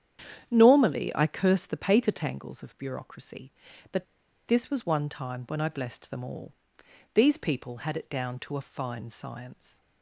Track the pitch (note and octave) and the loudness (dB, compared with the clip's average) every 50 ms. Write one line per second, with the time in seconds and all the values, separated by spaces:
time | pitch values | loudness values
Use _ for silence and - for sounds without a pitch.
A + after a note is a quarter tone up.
0 | _ _ _ - - - - - - _ A#3+ A3+ A3+ A#3+ C#4 C#4+ C4 E3 - - | _ _ _ -20 -20 -20 -20 -20 -8 _ 6 10 10 10 10 8 6 4 2 -2
1 | - - - - D3+ D#3+ - - - F#3 F#3 F3+ - - - - - - G3 A#3+ | -4 -2 0 0 0 0 0 2 4 4 4 4 0 -6 -8 -6 2 2 2 4
2 | - - G3+ - E3 C3+ B2+ C3+ - - - - - A#2 _ _ C3+ C3+ B2+ B2+ | 4 2 -2 -2 -4 -4 -4 -6 -10 -12 -14 -14 -16 -16 _ _ -10 -8 -8 -8
3 | B2+ _ - C#3+ - - - - C3 C3+ _ _ _ - - - - - - F#3 | -10 _ -16 -18 -16 -14 -14 -14 -16 -16 _ _ _ -20 -20 -20 -20 -6 -6 -6
4 | - _ _ _ _ _ _ _ _ - A#3 A#3+ - - C#4+ B3 - E3+ D#3+ D3 | -6 _ _ _ _ _ _ _ _ 0 0 2 2 -2 -6 -4 0 0 0 0
5 | D3 D3 - - C#3 B2+ B2+ B2 B2 - D3+ D3+ D3+ D#3+ D#3+ C#3+ B2+ A#2+ - - | 0 -4 -6 -8 -8 -8 -8 -10 -8 -6 -4 -2 -2 -2 -2 -4 -6 -6 -8 -14
6 | - - - B2+ B2+ C3 C3+ - - - _ _ _ _ _ - _ _ - - | -12 -10 -10 -8 -8 -8 -10 -10 -12 -14 _ _ _ _ _ -20 _ _ -20 -20
7 | _ _ _ G#3 B3 D4 C#4+ - - F3 C#3+ - - B2+ A#2+ A#2 - D#3 C#3+ - | _ _ _ 4 4 4 2 0 -2 -4 -4 -4 -6 -12 -12 -8 -6 -6 -6 -6
8 | - _ - C3 B2+ B2 B2 B2 - - C#3+ C#3 - - _ - C3 B2 A#2+ A#2+ | -8 _ -6 -6 -4 -6 -8 -10 -8 -6 -6 -8 -8 -8 _ -8 -6 -6 -6 -8
9 | A#2+ A#2 - - - B2+ A#2+ A2+ B2+ B2+ - _ - - - _ _ _ _ _ | -10 -12 -12 -12 -12 -12 -12 -12 -14 -14 -18 _ -20 -20 -20 _ _ _ _ _